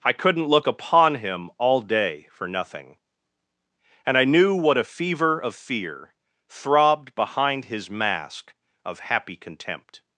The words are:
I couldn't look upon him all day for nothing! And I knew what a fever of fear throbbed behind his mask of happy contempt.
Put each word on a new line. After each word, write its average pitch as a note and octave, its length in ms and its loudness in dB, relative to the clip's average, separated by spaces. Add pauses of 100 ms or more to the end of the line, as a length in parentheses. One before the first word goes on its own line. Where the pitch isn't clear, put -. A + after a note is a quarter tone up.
I B2 100 0
couldn't E3+ 340 0
look D3 200 4
upon D#3 500 2
him F#2 420 -8
all B2+ 240 2
day G2 500 -2
for - 160 -10
nothing! D#2 500 -8 (1080)
And C3 120 2
I C3 80 4
knew F3 300 4
what D#3 220 2
a B2 60 0
fever D#3+ 560 -2
of A2+ 160 -6
fear E2 580 -10 (340)
throbbed D3 680 2
behind C3+ 500 -2
his G#2 240 -8
mask G2 640 -6 (320)
of F2 160 -10
happy G#2+ 340 -4
contempt. - 680 -14 (160)